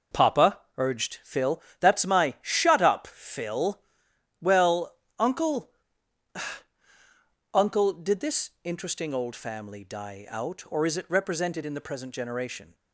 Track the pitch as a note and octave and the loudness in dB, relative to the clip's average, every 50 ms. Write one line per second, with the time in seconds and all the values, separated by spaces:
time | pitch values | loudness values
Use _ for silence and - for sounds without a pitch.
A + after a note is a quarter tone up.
0 | _ _ - - C3+ A2+ - D3 D#3 G3 - - _ _ _ - C3 C3 B2+ A2+ | _ _ 2 4 4 4 6 6 4 4 4 -2 _ _ _ -4 -2 -2 -2 -4
1 | - - - - _ - - C#3 B2+ C3+ E3 - - - - _ - F#3 G3+ - | -6 -8 -8 -16 _ -6 -4 -2 0 0 -2 -4 -8 -20 -8 _ 6 6 6 6
2 | - F#3 G3 F#3 E3 C#3 - _ - - - - - E4 D#4+ A3 F3+ D3+ G2+ - | 0 2 4 4 2 2 -2 _ -8 -4 -4 2 4 4 6 8 6 4 4 4
3 | - - - - - - - - A#2 G#2+ A2 B2 D#3+ G3+ G3+ _ _ _ _ _ | -6 -20 -20 -20 -20 -12 -10 -8 -6 -4 -2 -2 -2 -2 -2 _ _ _ _ _
4 | _ _ _ _ _ _ _ _ E3 F#3 F#3+ F#3 F3+ F3 E3+ F3 E3+ - _ _ | _ _ _ _ _ _ _ _ 2 4 6 6 6 6 4 2 -2 -8 _ _
5 | _ _ _ - G#3+ B3 C4 - D#4+ D#4+ D4 A#3+ - _ _ _ _ _ _ _ | _ _ _ 0 0 0 2 0 0 0 0 -2 -6 _ _ _ _ _ _ _
6 | _ _ _ _ _ _ _ - - - - - _ _ _ _ _ _ _ _ | _ _ _ _ _ _ _ -12 -10 -10 -12 -14 _ _ _ _ _ _ _ _
7 | _ _ _ _ _ _ _ _ _ _ - F#3+ G3+ G#3 - G#3 G3+ G3 F3 D#3+ | _ _ _ _ _ _ _ _ _ _ 2 2 2 4 2 2 2 2 0 -2
8 | E3 F3+ G#3 G3 C#4+ D#4 C#4+ - - - _ _ _ F3 F3 E3+ - E3 - - | -2 -2 -2 -2 -2 -6 -6 -6 -8 -10 _ _ _ -8 -8 -6 -8 -10 -8 -8
9 | E3+ D#3 C#3 B2+ B2 A#2+ A#2 - - A#2+ A2 A2 G#2 G#2 G2+ G2+ G2 F#2+ G#2+ G#2 | -6 -4 -4 -4 -4 -6 -8 -10 -10 -10 -10 -8 -10 -12 -14 -16 -14 _ -10 -10
10 | G#2 G2+ G2+ G2 G#2 - A2+ A2 A#2+ D#3 F#3 - - - - D3+ D#3 E3 D#3 F3+ | -10 -10 -12 -14 -14 -10 -8 -6 -6 -6 -8 -12 -12 -6 -2 0 0 0 -2 -4
11 | F3 _ E3 G3 G3 - F3 D#3 F3 F3 - E3 D3 D3+ C#3+ C#3+ - - D3+ B2+ | -6 _ -2 -2 0 -2 -4 -4 -4 -4 -4 -6 -8 -6 -8 -8 -8 -8 -10 -8
12 | B2+ C3 B2 C3 B2 A#2+ A#2+ B2 B2+ A#2+ - - E2+ D#2+ _ _ _ _ | -10 -10 -8 -8 -8 -6 -6 -6 -6 -6 -10 -14 -16 -20 _ _ _ _